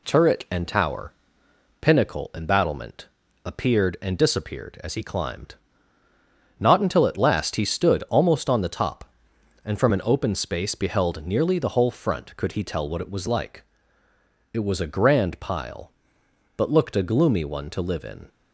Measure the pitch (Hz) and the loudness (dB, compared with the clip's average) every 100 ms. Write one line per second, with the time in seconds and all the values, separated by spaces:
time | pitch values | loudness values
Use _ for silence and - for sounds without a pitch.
0 | - 143 170 - - 90 85 107 78 - | 2 4 4 2 -2 -4 0 0 0 -2
1 | - _ _ _ _ _ _ _ - 156 | -12 _ _ _ _ _ _ _ 4 4
2 | 101 - - - 80 98 85 69 60 - | 2 -4 -8 -8 0 2 2 -4 -10 -16
3 | - _ _ _ - - 127 110 95 87 | -20 _ _ _ -14 -4 2 2 2 -2
4 | 95 90 151 95 - 69 - - 85 - | -6 0 2 2 -4 -12 -12 -12 -10 -8
5 | - 95 71 58 64 - _ _ _ _ | -6 -4 -4 -6 -16 -20 _ _ _ _
6 | _ _ _ _ _ _ 107 190 190 185 | _ _ _ _ _ _ 4 4 4 4
7 | 120 - 131 85 - - 104 - 170 90 | 2 4 2 2 -2 -4 -4 2 2 2
8 | - 123 175 151 - 120 90 - 107 - | 2 2 4 0 0 0 0 -2 -4 -4
9 | - _ _ _ _ _ - 104 120 98 | -20 _ _ _ _ _ -6 0 2 2
10 | 113 - 120 95 - 87 98 - 95 107 | 2 0 0 -2 -4 -4 -4 -2 -2 0
11 | 87 82 78 107 165 185 123 - 123 - | 0 -2 -2 0 0 0 0 2 0 0
12 | - 69 - - 98 - 101 82 76 82 | -4 -4 -8 -6 -4 -4 -4 -4 -4 -6
13 | - 98 90 117 60 - _ _ _ _ | -6 -6 -2 -4 -4 -12 _ _ _ _
14 | _ _ _ _ _ 120 101 90 80 92 | _ _ _ _ _ -4 -2 -2 -2 2
15 | 120 143 92 - - 87 60 - - _ | 4 4 0 -4 -6 -6 -6 -14 -18 _
16 | _ _ _ _ _ - 107 156 156 101 | _ _ _ _ _ -4 2 2 2 -2
17 | 90 113 165 98 73 71 73 - 90 82 | 0 2 4 2 -2 -6 -6 -6 -4 -4
18 | 55 50 50 _ _ | -6 -14 -18 _ _